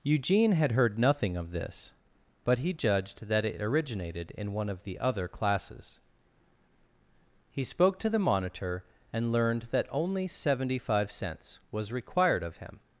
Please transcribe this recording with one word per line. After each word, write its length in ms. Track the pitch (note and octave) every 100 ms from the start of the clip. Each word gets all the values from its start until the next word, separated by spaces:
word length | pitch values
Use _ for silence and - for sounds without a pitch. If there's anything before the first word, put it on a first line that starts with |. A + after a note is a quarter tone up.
Eugene 500 | C#3+ D3+ C3 G3+ A3+
had 180 | E3+ D3
heard 260 | A#2 A#2+ G#2+
nothing 400 | B2 C#3+ G2 F2+
of 140 | E2+
this, 400 | F2 E2 - - _ _ _ _ _
but 140 | - B2
he 160 | D#3+
judged 540 | F3 A2+ G2 F#2+ - G#2
that 180 | G#2+
it 160 | G#2+ -
originated 680 | G#2 D3 D3 G#2+ E2+ E2+ E2+
in 160 | - G#2
one 160 | G#2 G#2
of 160 | F#2
the 160 | G2 F#2
other 280 | B2+ G#2 F2+
classes. 720 | - G2+ G2+ - - - - _ _ _ _ _ _ _ _ _ _ _ _ _ _ _
He 120 | C#3
spoke 360 | B2+ - F#3 F#3
to 100 | A3
the 80 | G#3+
monitor 680 | F3 G2 F#2 - F#2 F2+ - _ _
and 180 | A2+ A#2
learned 360 | A#2 A#2 A#2 A#2+
that 160 | C3 -
only 360 | C#3 F3 F#3+ F#3
seventy 520 | - D3+ B2+ C3 C3
five 320 | - G#2 G2+
cents 480 | - F#2 D#2 - - _
was 200 | G#2+ G#2
required 500 | B2 - - F3+ G2+
of 160 | E2+ -
him. 240 | - - _ _